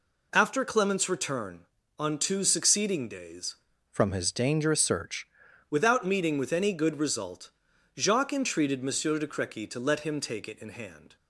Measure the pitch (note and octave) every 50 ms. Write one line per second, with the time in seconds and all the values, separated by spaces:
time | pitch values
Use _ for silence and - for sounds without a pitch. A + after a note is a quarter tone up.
0 | _ _ _ _ _ _ - F#3 G#3+ - - C4+ B3 - - A3 G3+ G3 G3 F#3
1 | - - F#3 - - - C#3 B2 G#2+ F#2 F2 E2+ E2+ _ _ _ _ _ _ -
2 | D3+ D3+ D3+ C#3+ - - G3 G3 F#3 D#3+ - E3+ - - - G#3 G#3+ G3 G3+ D3+
3 | B2 G#2 G2+ F#2 F2+ E2+ E2 F2+ - - - _ _ _ _ _ _ _ _ -
4 | A2+ F#2+ F2+ F#2+ F2 - - - A#2+ C#3 D3+ D#3 D3+ D#3 D#3 D3 - - G#2+ E2+
5 | - - - - - _ _ _ - - - - _ _ D3 D3 F3+ A3+ B3 B3
6 | F3+ F3+ G3 G3 E3 D#3+ D3+ C#3 C3 - E3 F3 G3+ G#3 F#3+ D3+ D#3 D#3+ D3+ C#3
7 | D#3 C#3 - A2+ G2 F2+ F2+ - - - _ _ _ _ _ _ _ _ _ -
8 | B2 F3 G#3+ C4 C4+ - D4 C#4 B3+ - - E3 D3+ C#3 C#3 B2+ B2+ C3+ B2+ -
9 | - D#3 D#3 D3+ D3+ D3 - - B2 A2+ - A#2 G#2+ - - B2 B2 C#3+ D3+ D3
10 | - D#3+ D3+ D3 C#3+ - B2+ G#2 - - G#2+ - A2 A2 - - A2+ F#2+ E2 D2+
11 | D#2 - - _ _